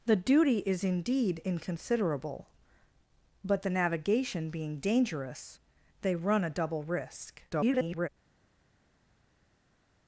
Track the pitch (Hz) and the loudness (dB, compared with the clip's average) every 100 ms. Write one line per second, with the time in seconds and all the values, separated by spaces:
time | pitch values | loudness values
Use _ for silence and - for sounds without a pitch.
0 | - 208 180 294 294 226 196 180 190 180 | 4 2 6 6 6 2 0 0 0 0
1 | 175 269 220 165 190 175 - 170 - 233 | 0 0 2 0 -2 -4 -4 -8 -2 0
2 | 185 143 151 131 - _ _ _ _ _ | 2 0 -4 -10 -14 _ _ _ _ _
3 | _ _ _ _ 185 196 196 185 175 165 | _ _ _ _ 0 0 2 0 0 0
4 | 156 226 262 170 160 160 156 151 190 240 | 2 0 0 -4 -4 -4 -6 -4 2 2
5 | 254 156 131 - - - _ _ _ _ | 2 0 -6 -10 -16 -20 _ _ _ _
6 | 190 175 180 214 170 151 160 160 151 170 | -2 0 2 2 0 -2 -2 -2 -2 -4
7 | 127 - - - - 156 226 254 170 170 | -4 -12 -16 -18 -6 0 2 2 0 -2
8 | 170 _ _ _ _ _ _ _ _ _ | -4 _ _ _ _ _ _ _ _ _
9 | _ _ _ _ _ _ _ _ _ _ | _ _ _ _ _ _ _ _ _ _